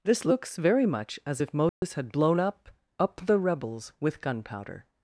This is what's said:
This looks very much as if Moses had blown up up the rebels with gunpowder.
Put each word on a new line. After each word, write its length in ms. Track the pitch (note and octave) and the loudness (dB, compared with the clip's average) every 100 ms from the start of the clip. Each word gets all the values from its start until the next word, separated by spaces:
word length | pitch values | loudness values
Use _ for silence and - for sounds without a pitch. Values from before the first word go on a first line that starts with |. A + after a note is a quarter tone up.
This 220 | F#3+ A#3 | 2 2
looks 320 | - B3+ - - | 2 0 0 0
very 300 | E3 B3+ A#3+ | 4 4 2
much 320 | A#2 G#2+ - - | 0 -6 -10 -6
as 160 | C3+ | -4
if 120 | D3 | -2
Moses 400 | D3+ D#3+ _ F3+ | 2 0 _ -6
had 160 | - B2 | -4 -4
blown 300 | C#3 D#3 E3+ | 2 2 2
up 300 | F#3+ - - _ _ - | 0 -4 -20 _ _ -2
up 220 | F#3+ - F#3 | -2 0 2
the 120 | G#3 | 2
rebels 540 | F3+ D#3+ B2 A2+ - _ | 2 -2 -6 -10 -14 _
with 220 | D3+ - | -4 -2
gunpowder. 640 | C#3+ A#2 G#2+ G#2 G2 G2 _ _ | -6 -6 -8 -10 -10 -14 _ _